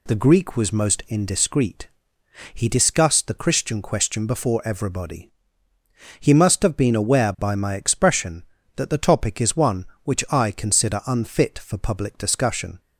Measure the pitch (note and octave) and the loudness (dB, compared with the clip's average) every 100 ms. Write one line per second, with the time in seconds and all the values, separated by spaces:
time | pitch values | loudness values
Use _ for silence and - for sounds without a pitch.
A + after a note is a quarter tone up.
0 | - G#2+ C3 F#3 F3+ - G#2+ A2 G#2 - | -2 2 6 6 4 -4 -2 0 0 -2
1 | - A2 G2 F#2+ - D3 A2 - - _ | -2 -6 -4 -2 -2 0 -2 -4 -20 _
2 | _ _ _ - - - A#2 B2+ - - | _ _ _ -20 -16 -4 -2 0 0 2
3 | D#3+ - - - - E3 - G#2+ - G#2+ | 2 2 -4 -4 -2 -2 -2 -8 -6 -4
4 | - A2 A2 B2+ B2 A2+ A2+ G2+ G#2 F#2 | -4 -4 -4 -2 -2 -2 -2 -4 -6 -6
5 | E2+ D#2+ - _ _ _ _ _ _ _ | -10 -12 -18 _ _ _ _ _ _ _
6 | - - - D3 F3+ - G3 D3 B2+ A2+ | -20 -2 4 6 6 4 0 2 2 2
7 | G#2+ C3+ A2 F#2 G2+ G2+ G2+ G2 - - | 2 2 2 -2 -4 -2 -4 -4 -2 2
8 | F#3 - F#2 E2+ - _ _ - C3+ D3 | 2 2 -6 -12 -16 _ _ -8 -4 0
9 | - D#3 A2+ - A#2 - C#3 F#2+ F2+ _ | 2 2 2 -2 -2 2 0 0 -8 _
10 | - C3 - C#3+ A2 - A2 - A2 G2+ | -4 -4 0 0 0 -2 -2 0 0 -4
11 | - B2 A2 - C#3 - - G2+ - G2+ | -4 -4 -2 0 0 -2 -10 -6 -4 -4
12 | G#2 _ G2+ - B2+ - F2+ F#2 _ | -8 _ -4 -2 -2 -4 -10 -14 _